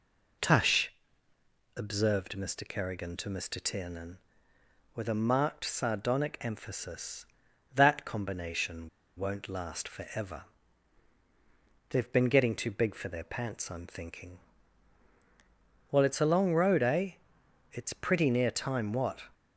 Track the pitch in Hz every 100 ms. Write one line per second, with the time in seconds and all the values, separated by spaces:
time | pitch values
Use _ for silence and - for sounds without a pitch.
0 | _ _ _ _ - 139 - - - _
1 | _ _ _ _ _ _ _ - 104 101
2 | 107 104 90 98 95 - - - 92 90
3 | 87 85 107 92 - 95 - 104 87 85
4 | 85 90 _ _ _ _ _ _ _ -
5 | 110 107 113 131 147 - - - 120 104
6 | 123 135 147 - 120 107 - - - 82
7 | - - - _ _ _ _ 131 143 -
8 | - 107 98 90 85 82 - 82 80 _
9 | _ - 95 98 - 92 85 69 - -
10 | 92 107 98 73 - _ _ _ _ _
11 | _ _ _ _ _ _ _ _ _ 131
12 | 113 127 123 135 123 110 117 101 113 -
13 | 95 85 82 - 117 - - 87 85 -
14 | 82 - 90 90 - _ _ _ _ _
15 | _ _ _ _ _ _ _ _ _ 139
16 | 139 - 151 175 190 160 185 170 120 156
17 | 190 - _ _ _ _ _ - - -
18 | - 175 147 120 120 - 135 131 104 120
19 | 120 - - _ _